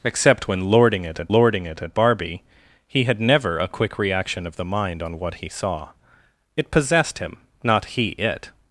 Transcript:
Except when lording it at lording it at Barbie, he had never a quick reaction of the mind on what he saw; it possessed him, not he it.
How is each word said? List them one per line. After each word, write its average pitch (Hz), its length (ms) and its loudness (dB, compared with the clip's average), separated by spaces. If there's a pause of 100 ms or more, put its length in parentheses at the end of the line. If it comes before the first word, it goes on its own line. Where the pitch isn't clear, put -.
Except - 440 2
when 95 240 0
lording 107 340 6
it 80 160 -8
at 85 140 -6
lording 104 340 2
it 80 160 -10
at 80 120 -12
Barbie, 107 500 0 (420)
he 131 180 0
had 113 160 -2
never 113 380 2
a 90 100 -2
quick - 300 -4
reaction 95 480 -2
of 82 100 -10
the 90 80 -6
mind 90 380 -4
on 82 160 -8
what 85 180 -6
he 87 120 -12
saw; 82 420 -6 (680)
it 156 140 -4
possessed 156 480 2
him, 85 200 -8 (260)
not 110 220 4 (100)
he 110 140 0
it. 95 400 -4 (200)